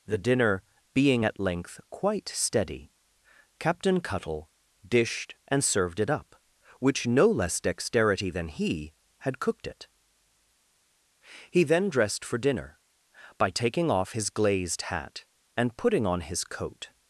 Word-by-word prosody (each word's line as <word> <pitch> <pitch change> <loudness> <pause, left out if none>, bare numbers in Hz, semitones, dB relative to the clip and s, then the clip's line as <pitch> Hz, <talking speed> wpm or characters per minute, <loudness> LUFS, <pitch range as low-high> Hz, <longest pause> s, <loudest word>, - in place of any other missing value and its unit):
The 110 +2 -1
dinner 115 -6 +3 0.3
being 135 -4 +5
at 105 - -1
length 90 -3 -4
quite - - -2
steady, - - -1 0.7
Captain 180 +3 +1
Cuttle 80 - -6 0.4
dished 115 -2 +1
and 140 0 +2
served 90 +3 +2
it 105 - +1
up, - - -3 0.4
which 135 -1 +2
no 120 - +7
less 220 - +1
dexterity 105 -4 +1
than 85 -2 -5
he 75 +1 -4 0.3
had 130 -1 -4
cooked 230 0 -2
it. - - -13 1.6
He 175 -1 +6
then 170 +5 +3
dressed 105 - +1
for 120 - -3
dinner, 135 -1 -2 0.6
by - - +3
taking 150 +8 0
off 95 -4 0
his 110 -4 -1
glazed 100 -5 0
hat - - -7 0.3
and 120 0 0
putting 240 -3 +2
on 90 0 0
his 80 - -3
coat. - - -9
115 Hz, 135 wpm, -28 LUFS, 95-140 Hz, 1.6 s, no